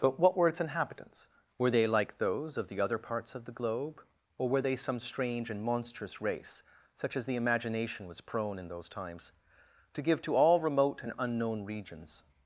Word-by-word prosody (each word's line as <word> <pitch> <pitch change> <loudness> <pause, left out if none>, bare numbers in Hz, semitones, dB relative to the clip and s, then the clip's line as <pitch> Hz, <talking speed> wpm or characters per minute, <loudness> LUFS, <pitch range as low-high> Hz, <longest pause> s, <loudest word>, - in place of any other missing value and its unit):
But 135 0 +3
what 185 +2 +7
were 175 -2 +6
its 165 +1 0
inhabitants? 160 -3 -4 0.3
Were 125 0 +5
they 115 -2 +6
like 110 -2 +2
those 150 -1 -1
of - - -2
the - - -3
other 100 +3 +2
parts 115 +2 -6
of 125 -2 -9
the 125 - -10
globe; 120 +6 -3 0.4
or 125 0 +1
were 135 +1 +4
they 135 -1 +1
some 130 0 -2
strange 120 -1 -3
and 105 -1 -5
monstrous 120 +1 -3
race, - - -4 0.3
such - - -4
as 135 -2 -3
the 130 - 0
imagination 115 -3 0
was 85 - -11
prone 105 -3 -3
in 90 -2 -10
those 85 0 -7
times 85 -4 -9 0.6
to - - -4
give 160 +1 +3
to - - 0
all 170 +2 +8
remote 140 -4 +2
and 115 - -5
unknown 115 -4 -1
regions 105 -2 -9
120 Hz, 200 wpm, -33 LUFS, 110-135 Hz, 0.6 s, all